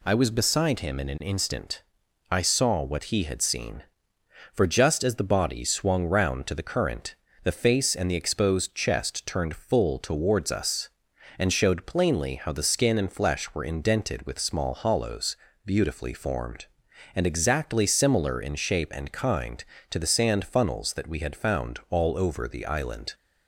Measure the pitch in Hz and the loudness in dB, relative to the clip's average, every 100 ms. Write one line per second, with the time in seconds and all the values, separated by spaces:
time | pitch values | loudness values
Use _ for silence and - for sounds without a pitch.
0 | 92 110 123 113 - 151 160 120 78 67 | 2 2 2 2 2 2 2 0 -2 -4
1 | 69 69 78 98 - 64 - - _ _ | -4 -4 -4 -2 -2 -4 -6 -12 _ _
2 | _ _ _ 92 - - 123 92 69 73 | _ _ _ 0 2 2 2 2 0 -4
3 | - 110 76 58 - 62 57 53 - _ | -2 -2 -2 -2 -2 -2 -6 -12 -16 _
4 | _ _ _ - - - 92 - 139 - | _ _ _ -20 -14 2 4 6 6 4
5 | 131 113 95 98 85 60 - - 98 92 | 0 0 2 4 2 -2 -4 0 2 2
6 | 85 101 85 65 - 78 - 127 82 57 | 4 4 2 0 -6 -6 -4 0 0 -2
7 | - - _ _ 92 - 120 131 131 - | -10 -16 _ _ -4 2 2 4 2 0
8 | 90 87 - - 101 92 - - - 78 | 0 0 -2 2 4 2 0 -4 0 0
9 | - - - 95 82 - - 127 87 65 | -2 -8 -6 -2 -4 -6 0 2 2 -2
10 | - 78 87 104 73 53 - - - _ | -4 -2 2 2 0 -4 -4 -4 -8 _
11 | _ _ - - 92 - 101 87 - 175 | _ _ -20 -2 0 4 2 2 -2 0
12 | 180 110 67 67 - 73 - - 117 113 | 2 2 -2 -4 -6 -2 -2 2 2 2
13 | 95 - 101 69 - 76 67 82 107 110 | 0 0 0 0 -4 -6 -4 -2 2 2
14 | - - - 67 - 82 67 64 110 95 | 0 -8 -8 -6 -4 -2 -4 -2 0 0
15 | 57 55 - - - _ - 101 85 - | -2 -6 -6 -8 -18 _ -2 2 2 0
16 | 62 62 71 64 60 58 - _ _ - | -8 -6 -4 -4 -6 -10 -18 _ _ -20
17 | - - 87 80 82 143 - 113 101 - | -6 0 0 2 2 2 0 0 2 4
18 | 139 117 71 62 62 73 - 90 76 - | 4 4 2 -2 -4 -6 0 0 0 -6
19 | 71 - 131 85 58 58 - - _ 87 | -10 -4 -2 -2 -4 -10 -16 -20 _ -4
20 | 82 - 117 101 90 131 101 55 52 - | 0 2 4 2 0 0 0 -2 -6 -6
21 | 78 78 73 - 110 87 60 60 - 87 | -6 -6 -6 -2 -2 0 -2 -10 -2 0
22 | 82 85 92 - 60 62 50 76 64 55 | 0 2 0 -2 -6 -6 -4 -2 -4 -6
23 | 55 - _ _ | -10 -14 _ _